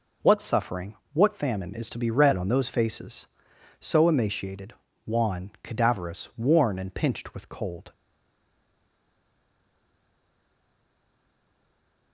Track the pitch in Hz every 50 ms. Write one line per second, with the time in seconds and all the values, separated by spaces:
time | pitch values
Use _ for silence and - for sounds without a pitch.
0 | _ _ _ _ - 170 208 202 - - - 107 - - 95 92 92 101 - _
1 | _ _ _ 147 190 202 - - 151 135 113 98 87 87 90 - 117 - - 120
2 | 117 117 110 131 147 143 95 92 90 95 120 135 127 - - 120 113 113 - -
3 | - - - - - _ _ _ _ _ _ _ - - _ _ - - - 156
4 | 160 170 160 131 113 101 - - - 95 98 98 98 107 - _ _ _ _ _
5 | _ - 110 117 113 107 92 90 92 92 - _ - - 113 107 117 120 123 104
6 | 87 85 85 - - - _ 117 113 131 160 165 135 110 95 92 95 92 - -
7 | - 139 104 - - - _ - - _ - - 113 92 87 82 - - _ _
8 | _ _ _ _ _ _ _ _ _ _ _ _ _ _ _ _ _ _ _ _
9 | _ _ _ _ _ _ _ _ _ _ _ _ _ _ _ _ _ _ _ _
10 | _ _ _ _ _ _ _ _ _ _ _ _ _ _ _ _ _ _ _ _
11 | _ _ _ _ _ _ _ _ _ _ _ _ _ _ _ _ _ _ _ _
12 | _ _